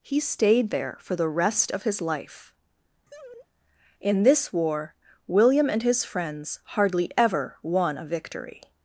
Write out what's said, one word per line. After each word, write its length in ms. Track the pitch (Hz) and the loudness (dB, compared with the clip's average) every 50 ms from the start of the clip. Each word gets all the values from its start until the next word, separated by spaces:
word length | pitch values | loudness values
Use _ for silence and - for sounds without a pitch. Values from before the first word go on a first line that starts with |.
He 180 | _ - 277 294 | _ -2 -2 -2
stayed 520 | - - - - 226 202 220 247 240 202 | -2 -2 -2 2 4 4 6 4 4 0
there 260 | - 135 131 131 - - | -2 -4 -4 -6 -10 -12
for 160 | - - 185 | -8 -6 -4
the 140 | 165 165 160 | -2 -2 -2
rest 420 | 147 165 170 208 220 - - - | 0 0 0 2 2 0 -2 -2
of 120 | - 202 - | -4 -4 -2
his 180 | 226 202 - | -4 -4 -4
life. 520 | 170 165 160 139 - - - - - - _ _ _ _ _ _ _ _ _ _ _ _ 554 605 587 480 494 466 554 _ _ _ _ _ _ _ _ _ _ _ | -4 -4 -4 -6 -8 -14 -18 -20 -20 -20 _ _ _ _ _ _ _ _ _ _ _ _ -20 -20 -20 -20 -20 -20 -20 _ _ _ _ _ _ _ _ _ _ _
In 220 | - 202 196 190 | -2 0 0 4
this 300 | 202 247 302 294 - - | 6 6 4 4 0 -4
war 420 | - 170 165 160 151 151 151 156 _ _ _ _ _ _ _ - | -2 -2 -2 -2 -2 -4 -8 -10 _ _ _ _ _ _ _ 0
William 400 | 170 196 226 254 269 294 294 269 | 4 4 6 6 6 4 2 2
and 140 | - 226 | 0 0
his 220 | 233 240 247 - - | 0 0 0 0 -4
friends 560 | - - 185 170 156 151 151 151 - - - _ | -6 -6 -6 -6 -6 -8 -10 -10 -12 -14 -14 _
hardly 460 | - - 208 202 190 175 175 175 - - - | -6 0 2 2 2 2 0 -2 0 2 2
ever 380 | 233 220 190 151 131 123 - _ - | 2 4 2 0 -4 -4 -8 _ -6
won 340 | 160 175 185 180 156 143 131 | -2 0 0 0 0 -2 -6
a 80 | 160 | -6
victory. 560 | 147 165 160 - - - - - - - - - _ _ _ | -6 -6 -6 -6 -10 -12 -12 -12 -12 -16 -18 -20 _ _ _